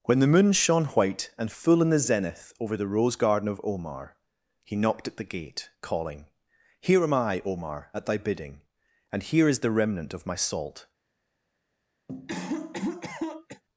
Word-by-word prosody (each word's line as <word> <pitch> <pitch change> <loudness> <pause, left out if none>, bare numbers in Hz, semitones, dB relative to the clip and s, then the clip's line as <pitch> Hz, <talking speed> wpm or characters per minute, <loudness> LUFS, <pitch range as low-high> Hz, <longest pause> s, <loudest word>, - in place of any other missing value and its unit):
When 120 +2 +5
the 135 0 +6
moon 190 +7 +7
shone 165 -4 +5
white 95 -8 +1
and 115 -1 -4
full 170 0 +4
in 165 0 +4
the 155 - +5
zenith 105 -10 -1
over 110 -1 -3
the 105 -1 -3
Rose 115 +4 +2
Garden 105 -2 +2
of 100 -1 -4
Omar, 80 -10 -7 0.5
he - - -8
knocked 110 +1 0
at - - -9
the - - -8
gate, - - -9
calling: 75 -3 -6 0.5
"Here 185 -1 +5
am 155 -3 +2
I, 110 -9 0
Omar, 80 -6 -7
at - - -8
thy 105 - +1
bidding, 80 -9 -6 0.5
and 100 - -3
here 155 +11 +4
is 140 -4 +3
the 120 - 0
remnant 105 -7 -1
of - - -13
my - - -4
salt. - - -3
105 Hz, 160 wpm, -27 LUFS, 95-135 Hz, 0.5 s, moon